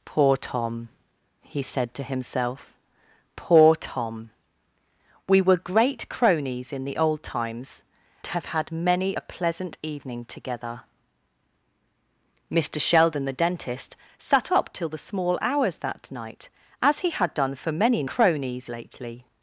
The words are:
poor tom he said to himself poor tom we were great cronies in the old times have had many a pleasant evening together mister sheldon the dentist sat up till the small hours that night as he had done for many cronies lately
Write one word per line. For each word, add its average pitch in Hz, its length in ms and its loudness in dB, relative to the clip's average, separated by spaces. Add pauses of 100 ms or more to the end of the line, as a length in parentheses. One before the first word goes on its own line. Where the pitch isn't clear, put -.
poor 139 320 4
tom 117 540 -4 (520)
he - 200 -6
said 127 320 -2
to - 80 -8
himself 127 720 -4 (640)
poor 160 400 8
tom 113 560 -6 (1000)
we 190 140 6
were 185 140 6
great 226 520 0
cronies 139 640 0
in 131 120 -6
the 139 120 -4
old 156 240 2
times 117 640 -6 (440)
have - 180 -4
had 160 260 -2
many 180 440 0
a - 80 -4
pleasant 175 600 -4
evening 135 420 -8
together 120 600 -8 (1600)
mister 165 300 0
sheldon 160 460 4
the 135 80 -2
dentist 165 640 -4 (200)
sat - 360 0
up - 200 0
till 165 160 -4
the 151 160 -8
small 180 360 -2
hours 262 380 0
that - 340 -8
night 113 360 -10 (320)
as 294 200 4
he 349 100 0
had - 240 0
done 135 220 0
for 160 160 -4
many 190 340 2
cronies 135 640 0
lately 120 600 -10 (160)